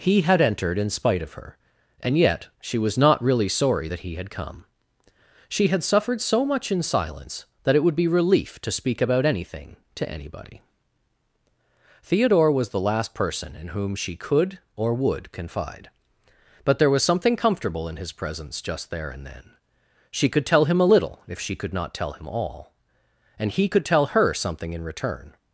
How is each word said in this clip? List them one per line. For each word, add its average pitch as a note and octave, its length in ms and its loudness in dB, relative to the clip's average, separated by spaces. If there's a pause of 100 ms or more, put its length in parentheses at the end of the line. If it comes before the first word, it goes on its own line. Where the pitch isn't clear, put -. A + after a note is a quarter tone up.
He G3 200 4
had E3+ 200 4
entered G2+ 380 0
in G#2 100 -2
spite G2+ 320 0
of D#2+ 120 -10
her, - 240 -16 (420)
and C3 180 0
yet A2+ 300 2 (120)
she - 200 -4
was A2 180 0
not C#3+ 240 6
really A#2+ 260 2
sorry F#2 400 0
that E2 140 -6
he E2+ 160 -8
had F#2 160 -10
come. D#2+ 320 -10 (880)
She - 180 2
had E3+ 160 0
suffered G#3+ 380 0
so B3 240 2
much C#4 260 -2
in F3+ 120 0
silence D#2 640 -4 (180)
that C#3 100 4
it D3 80 4
would D#3 140 2
be F3 100 2
relief F3 540 2
to G#2+ 100 -4
speak - 300 -2
about B2+ 240 2
anything E2+ 500 -4 (200)
to - 140 -4
anybody. - 520 -12 (1400)
Theodore F#3+ 480 4
was C3 200 2
the G2+ 100 -2
last G#2+ 340 0
person D#2+ 440 -4
in E2 100 -10
whom G2 260 -4
she F#2+ 220 -6
could F3+ 440 0 (180)
or A2+ 160 0
would A#2+ 400 -2
confide. E2+ 560 -8 (760)
But C3+ 160 2
there D3 120 6
was C#3 120 2
something F#3+ 340 2
comfortable F2+ 540 -2
in D#2+ 80 -8
his E2 160 -10
presence D#2 480 -8
just - 300 -8
there D#2+ 180 -6
and C2+ 160 -12
then. C2 280 -16 (580)
She - 180 0
could C#3+ 160 0
tell D3+ 220 4
him F3 120 2
a F3+ 140 6
little, - 380 4
if F#2 100 -8
she - 160 -6
could F2+ 180 -6
not F2 220 -6
tell D2 200 -6
him D#2 120 -14
all; - 480 -8 (640)
and G#2+ 100 -2
he F#3+ 200 0
could G3 160 2
tell D3 220 2
her D#3 280 2
something E2+ 380 -4
in E2 100 -8
return. D#2 520 -8 (200)